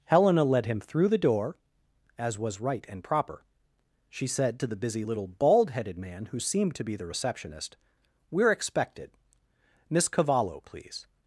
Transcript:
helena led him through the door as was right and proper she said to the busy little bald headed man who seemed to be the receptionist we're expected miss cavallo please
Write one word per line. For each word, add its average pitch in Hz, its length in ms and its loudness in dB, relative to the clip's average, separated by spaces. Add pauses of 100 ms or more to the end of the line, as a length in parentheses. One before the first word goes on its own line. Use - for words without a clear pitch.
helena 175 380 6
led 131 220 4
him 107 140 -2
through 165 280 0
the 214 100 2
door 131 400 2 (600)
as 117 220 -4
was 107 220 -6
right 127 280 -4
and 95 140 -12
proper - 420 -2 (640)
she - 180 -6
said 127 320 -2
to 131 80 -2
the 110 80 -4
busy 110 300 -4
little 107 260 -4
bald 160 420 4
headed 104 280 -8
man 92 280 -10
who - 140 -8
seemed 196 360 -2
to - 80 -6
be 107 120 -6
the 90 100 -10
receptionist 85 720 -8 (540)
we're 214 220 2
expected - 580 -4 (800)
miss 170 180 2
cavallo 127 520 0
please - 480 -16 (180)